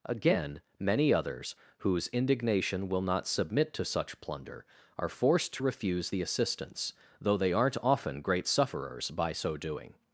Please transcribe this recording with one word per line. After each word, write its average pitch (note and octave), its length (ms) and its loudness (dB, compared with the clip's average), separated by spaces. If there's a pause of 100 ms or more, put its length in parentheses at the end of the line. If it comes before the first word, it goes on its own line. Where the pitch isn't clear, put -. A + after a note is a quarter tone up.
Again, F#2+ 560 0 (180)
many A#2 340 4
others, C#2+ 420 0 (240)
whose F2+ 300 2
indignation A#2 800 2
will F#2 120 2
not F#2 260 0
submit G2+ 480 0
to F2+ 100 -2
such - 360 -4
plunder, C#2+ 440 -10 (320)
are - 120 -2
forced - 440 2
to - 100 -6
refuse F#2+ 500 -2
the F#2+ 140 -2
assistance, - 720 -4 (280)
though G2+ 160 2
they F#2 160 2
aren't A#2 300 2
often F#2 380 0
great F2+ 260 0
sufferers C#2 640 -2
by E2 240 -2
so D#2+ 240 -4
doing. D2 380 -8 (180)